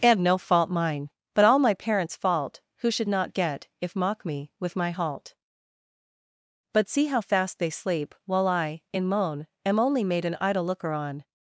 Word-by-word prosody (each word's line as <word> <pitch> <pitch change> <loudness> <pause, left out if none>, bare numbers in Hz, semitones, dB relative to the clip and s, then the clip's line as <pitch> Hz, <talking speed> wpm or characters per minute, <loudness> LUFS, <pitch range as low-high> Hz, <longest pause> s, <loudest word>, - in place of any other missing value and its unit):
And 235 -6 +7
no 180 +1 +4
fault 175 -1 +3
mine, 155 -4 -2 0.2
but 210 - +8
all 240 +6 +8
my 245 -7 +5
parent's 195 -3 -1
fault, 170 -7 -1 0.2
Who 235 - 0
should 225 -2 0
not 190 -2 0
get, 165 -7 -2
if 180 +2 -5
mock 195 +3 -1
me, 145 -3 -6
with 180 -2 -5
my 175 -1 0
halt. 170 -5 -5 1.4
But 215 -3 +3
see 290 +5 +2
how 260 -5 +1
fast 190 -3 0
they 170 -3 -1
sleep, 160 -2 -3
while 190 0 +1
I, 165 -3 -1
in 185 -1 -1
moan, 175 -7 -1 0.2
Am 200 +2 +3
only 255 +1 +3
made 175 -3 0
an 170 0 -2
idle 190 -1 +1
looker 175 -2 -3
on. 145 -1 -5
185 Hz, 190 wpm, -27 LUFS, 165-200 Hz, 1.4 s, but